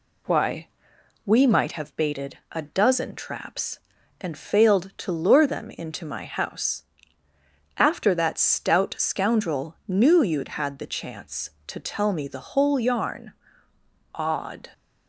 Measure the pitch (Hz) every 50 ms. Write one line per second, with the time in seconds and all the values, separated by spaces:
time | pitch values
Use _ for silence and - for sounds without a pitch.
0 | _ _ _ _ _ - 175 151 120 113 - 156 160 _ _ _ _ _ _ _
1 | _ _ _ _ _ 202 214 247 277 254 190 151 120 - - 170 147 - _ -
2 | 156 151 147 139 139 139 - - _ _ - 165 151 143 _ 185 202 247 254 -
3 | - - - - - - 139 - - - _ - - - - _ _ _ _ _
4 | _ _ _ _ - 175 151 - - - - 208 226 220 208 190 170 196 _ -
5 | - - 170 160 160 185 240 302 311 - 156 - - - - - 170 160 151 -
6 | 170 151 123 110 90 - - - 165 - - - - - - - _ _ _ _
7 | _ _ _ _ _ _ _ _ _ _ _ _ _ _ _ - 208 294 339 -
8 | - 208 180 165 165 156 - - - - - - _ 190 165 180 196 - - -
9 | - - - - 190 214 233 220 214 175 151 131 147 160 - _ _ - 180 190
10 | 233 302 349 349 247 180 156 143 131 - - - 147 143 143 139 123 - - -
11 | - 135 113 104 - - - - - - _ _ _ - - - - - - -
12 | 208 214 190 160 139 139 - 131 - - - 277 285 285 285 262 220 247 247 226
13 | 165 - - - - - _ _ _ _ _ _ _ _ _ _ _ _ _ _
14 | _ _ - - 156 160 160 - - - 85 - - - - _ _ _ _ _
15 | _